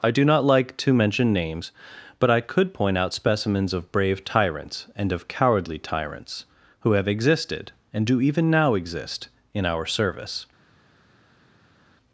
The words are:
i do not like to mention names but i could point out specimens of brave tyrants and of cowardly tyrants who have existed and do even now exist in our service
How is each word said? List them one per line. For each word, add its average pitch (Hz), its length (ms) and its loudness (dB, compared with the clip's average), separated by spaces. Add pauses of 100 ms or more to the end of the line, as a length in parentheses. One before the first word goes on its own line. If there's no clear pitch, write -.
i 113 60 4
do 135 160 2
not 151 180 4
like 131 340 2
to - 160 2
mention 117 380 2
names 82 400 -2 (460)
but 120 140 4
i 117 100 4
could 185 320 0
point 98 240 0
out 92 160 -2
specimens 101 640 0
of 87 180 -6
brave 95 320 0
tyrants 85 720 -2
and 101 160 -2
of 87 160 -4
cowardly 95 500 0
tyrants - 680 -8 (340)
who 110 140 2
have 98 140 2
existed 117 640 -2 (200)
and 107 140 0
do 123 160 2
even 156 280 2
now 156 260 2
exist 82 520 -8 (260)
in 98 120 -2
our 82 200 -2
service - 600 -4 (1700)